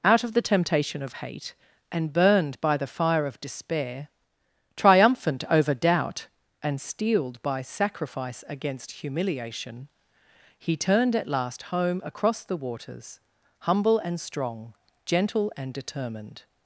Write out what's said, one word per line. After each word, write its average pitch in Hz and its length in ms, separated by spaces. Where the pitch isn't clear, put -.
Out 220 200
of 233 100
the 240 80
temptation 160 600
of 139 120
Hate, - 400
and 160 220
burned 175 480
by 151 160
the 139 100
fire 165 380
of 139 140
Despair, 139 680
triumphant 190 760
over 156 240
Doubt, 147 540
and 143 160
steeled 156 640
by 135 200
Sacrifice 135 880
against 139 440
Humiliation, 135 1000
he 165 200
turned 226 380
at - 120
last 127 360
home 180 400
across 214 400
the 185 140
waters, 123 600
humble 208 400
and 175 220
strong, 117 520
gentle 208 520
and 131 160
determined. 113 680